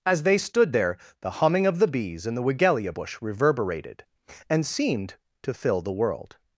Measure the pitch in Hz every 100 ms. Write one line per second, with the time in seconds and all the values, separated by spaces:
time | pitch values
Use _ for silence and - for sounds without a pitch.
0 | 185 175 160 196 - 240 226 117 90 90
1 | - _ 95 - 160 180 190 175 202 135
2 | 98 82 104 120 123 135 185 135 98 85
3 | 80 - 110 101 143 135 98 82 - -
4 | - _ _ - - 160 156 - 285 117
5 | 98 - _ _ - 120 131 95 92 95
6 | 113 73 - - _